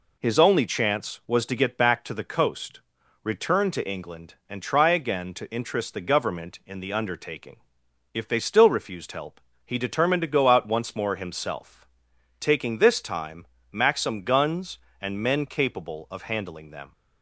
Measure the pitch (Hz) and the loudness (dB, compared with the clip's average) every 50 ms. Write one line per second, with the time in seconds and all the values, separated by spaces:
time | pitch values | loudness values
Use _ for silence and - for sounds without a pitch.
0 | _ _ _ _ - 117 107 147 160 196 196 165 117 - - - 117 104 104 107 | _ _ _ _ -2 2 6 8 8 8 8 4 2 0 -2 0 0 0 0 -2
1 | - - - - _ - 120 120 117 - 131 110 131 120 - - 123 120 120 - | -4 -10 -14 -14 _ 0 0 0 0 0 0 0 0 0 2 4 4 4 4 2
2 | _ - 113 101 110 _ - - 156 113 - - - - - - _ _ _ _ | _ -8 -8 -8 -8 _ 0 0 0 0 0 -6 -12 -14 -14 -20 _ _ _ _
3 | _ _ _ _ _ 110 107 - - - 175 196 202 190 - - - 95 98 92 | _ _ _ _ _ -6 -4 -4 -2 0 2 2 2 0 -2 -4 -4 -4 -6 -8
4 | 87 87 85 82 85 82 - _ _ _ 98 101 - - - 143 151 165 175 175 | -8 -10 -12 -14 -14 -18 -20 _ _ _ -12 -10 -6 0 2 4 4 4 4 2
5 | 135 120 98 90 90 92 90 - 113 - 113 120 120 - - 123 113 - - 104 | 0 -4 -4 -4 -4 -8 -8 -10 -10 -8 -6 -6 -6 -4 -4 -4 -4 -4 -10 -10
6 | 90 87 139 147 127 110 90 85 82 87 - - _ - 98 95 92 95 98 110 | -2 2 2 2 2 0 -4 -4 -8 -10 -14 -18 _ -12 -10 -8 -6 -4 -2 -2
7 | 113 92 87 - - 85 82 76 - 67 - _ _ _ _ _ _ _ _ _ | -2 -4 -6 -8 -8 -12 -12 -12 -14 -20 -20 _ _ _ _ _ _ _ _ _
8 | _ _ _ 147 - _ 120 117 - - - 214 226 208 139 104 - - 92 85 | _ _ _ -8 -4 _ -2 -2 -2 4 6 8 8 8 6 2 -4 -6 -12 -12
9 | 80 - - 87 76 76 _ _ _ _ _ _ _ - 120 120 123 117 - - | -12 -10 -10 -10 -10 -12 _ _ _ _ _ _ _ -6 -4 -4 -4 -2 2 2
10 | 165 180 185 175 165 147 139 143 135 127 123 123 - 110 110 117 117 - - 110 | 2 2 2 0 -2 0 2 4 6 6 6 6 4 2 -2 -2 -2 -4 -6 -2
11 | 104 101 95 92 95 90 85 - - 98 80 - - - _ _ _ _ _ _ | -2 -2 -2 -2 -6 -8 -8 -6 -6 -6 -6 -6 -10 -16 _ _ _ _ _ _
12 | _ _ _ _ _ _ _ _ - 147 151 143 - 120 113 110 180 233 233 - | _ _ _ _ _ _ _ _ 0 0 0 0 0 -6 0 4 4 4 4 2
13 | - - 98 82 80 78 80 85 85 _ _ _ _ _ - 104 123 139 151 - | -6 -6 -6 -6 -6 -8 -12 -16 -20 _ _ _ _ _ -2 2 2 2 2 0
14 | - 139 113 104 90 107 127 135 147 151 165 175 190 - - _ _ _ _ _ | -4 -4 -4 -4 0 2 2 2 2 2 -2 -4 -6 -10 -16 _ _ _ _ _
15 | 101 98 98 101 110 123 139 147 147 - - - 139 123 - - 82 85 80 78 | -8 -6 -6 -2 -2 -2 0 -2 -4 -6 -2 -2 -2 -2 -4 -8 -8 -8 -10 -10
16 | 78 _ 95 95 - - 113 110 101 87 80 78 78 76 76 73 71 69 _ _ | -10 _ -14 -14 -8 -6 -6 -6 -6 -8 -12 -14 -16 -16 -16 -16 -16 -18 _ _
17 | _ _ _ _ | _ _ _ _